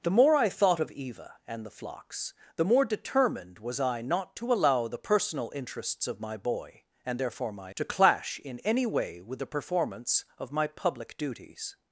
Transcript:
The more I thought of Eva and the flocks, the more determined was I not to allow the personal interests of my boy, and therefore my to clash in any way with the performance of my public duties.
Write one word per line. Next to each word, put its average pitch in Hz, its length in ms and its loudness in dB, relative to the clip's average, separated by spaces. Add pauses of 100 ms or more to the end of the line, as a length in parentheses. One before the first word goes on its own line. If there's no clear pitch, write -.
The 175 80 0
more 269 240 8
I 262 140 4
thought 180 300 4
of 156 120 0
Eva 127 440 -10 (120)
and 113 180 -6
the 107 60 -10
flocks, - 640 -10 (220)
the 160 100 2
more 247 200 6
determined 123 720 0
was 120 200 -6
I 127 220 0
not 170 360 -2
to 240 140 -4
allow 139 360 4
the 117 100 -6
personal 156 560 0
interests - 540 -6
of 110 120 -6
my 110 180 -6
boy, 95 460 -4 (220)
and 123 140 -2
therefore 123 320 -2
my 98 240 -12
to 147 100 -2
clash - 540 2
in 123 200 -10
any 240 260 2
way 98 360 -2
with 117 180 -8
the 131 60 -4
performance 135 800 -2 (120)
of 131 140 -8
my 151 160 0
public 135 500 -2
duties. - 600 -8 (140)